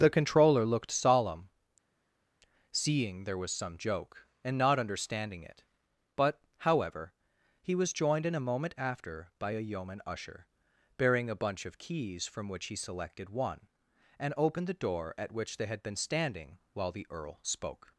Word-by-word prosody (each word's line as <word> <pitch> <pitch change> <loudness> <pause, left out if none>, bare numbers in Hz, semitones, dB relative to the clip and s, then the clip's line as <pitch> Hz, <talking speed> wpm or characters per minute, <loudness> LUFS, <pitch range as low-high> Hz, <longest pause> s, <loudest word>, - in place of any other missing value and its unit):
The 155 - +11
controller 150 -5 +8
looked 115 0 0
solemn, 100 -9 +4 1.2
seeing 110 -11 +1
there 95 -2 -3
was 90 - -3
some 95 -6 -3
joke, 90 - -5 0.2
and 130 +1 -1
not 135 +1 +6
understanding 105 -4 -3
it; - - -20 0.5
but, 145 +1 +4 0.2
however, 165 -2 +2 0.5
he 180 - 0
was 180 -1 +3
joined 155 +1 +2
in 170 - 0
a 130 -5 -2
moment 130 +8 -1
after 90 -10 -5
by 105 0 -2
a 110 0 -3
yeoman 95 -2 -7
usher, - - -9 0.5
bearing 125 -3 +4
a 105 - -5
bunch 100 -5 -2
of 95 +1 -11
keys, 110 - -5
from 105 -3 -8
which 95 -1 -6
he 105 - -7
selected 90 0 -7
one, 130 +4 -4 0.5
and 145 +1 -2
opened 160 +4 +2
the 195 - -1
door 85 - -3
at - - -6
which 110 -1 -4
they 110 - -3
had 110 -1 -6
been 105 -2 -7
standing 125 - -2 0.2
while - - -3
the - - -10
earl - - -10
spoke. - - -4
115 Hz, 165 wpm, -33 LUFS, 95-145 Hz, 1.2 s, The